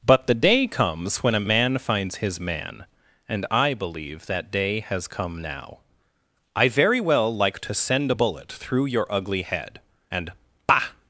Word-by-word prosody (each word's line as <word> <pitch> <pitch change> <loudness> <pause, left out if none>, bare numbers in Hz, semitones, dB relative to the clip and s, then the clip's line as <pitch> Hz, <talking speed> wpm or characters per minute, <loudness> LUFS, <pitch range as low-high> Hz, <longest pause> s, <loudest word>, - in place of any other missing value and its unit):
But 130 0 +6
the 120 - +5
day 215 - +5
comes 95 - -2
when 120 -3 +3
a - - +3
man 115 +5 +3
finds 100 -7 -2
his 95 -5 -4
man; 85 -4 -7 0.4
and 105 -3 -3
I 140 +1 +4
believe 80 - -9
that 90 -4 -5
day 100 +2 0
has 95 -5 -5
come 85 -4 -7
now. 70 -4 -10 0.8
I 125 - +6
very 190 - +4
well 150 - +2
like 100 -3 0
to - - -7
send 130 +5 +1
a - - +4
bullet 115 -9 -1
through 130 +2 -2
your 120 -5 -2
ugly 95 -1 -2
head; 90 - -6 0.3
and, 90 -1 -4 0.4
bah! - - +5
105 Hz, 175 wpm, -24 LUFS, 90-130 Hz, 0.8 s, But